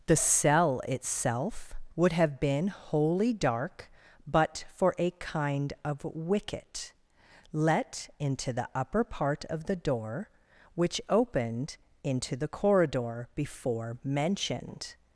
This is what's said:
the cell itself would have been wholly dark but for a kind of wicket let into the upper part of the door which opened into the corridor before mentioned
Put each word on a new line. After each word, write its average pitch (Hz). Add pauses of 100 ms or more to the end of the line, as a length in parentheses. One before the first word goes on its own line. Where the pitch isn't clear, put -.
the 165
cell 151
itself 127 (220)
would 170
have 160
been 143
wholly 180
dark 139 (380)
but - (100)
for 185
a 175
kind 143 (100)
of 147
wicket - (580)
let 160 (100)
into 139
the 120
upper 202
part 151
of 160
the 196
door 127 (460)
which 170
opened 131 (260)
into 131
the 139
corridor 131
before 117
mentioned 139 (200)